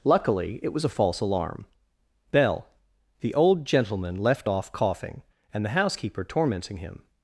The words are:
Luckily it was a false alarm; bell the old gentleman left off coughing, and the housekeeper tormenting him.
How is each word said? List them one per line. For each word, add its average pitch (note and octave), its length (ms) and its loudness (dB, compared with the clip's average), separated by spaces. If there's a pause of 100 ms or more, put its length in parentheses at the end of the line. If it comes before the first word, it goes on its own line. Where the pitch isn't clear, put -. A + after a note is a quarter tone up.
Luckily A2 600 2
it E3 60 -2
was D#3 140 -4
a D#3 60 0
false F#2 300 0
alarm; F#2 460 -2 (680)
bell C3 360 2 (520)
the A#2 160 -4
old E3+ 300 4
gentleman G2 500 0
left A2 340 0
off F#2+ 240 -2
coughing, - 520 -2 (300)
and G#2+ 120 -2
the G#2+ 40 -4
housekeeper C3+ 540 -2
tormenting G#2+ 540 -2
him. E2 260 -12 (200)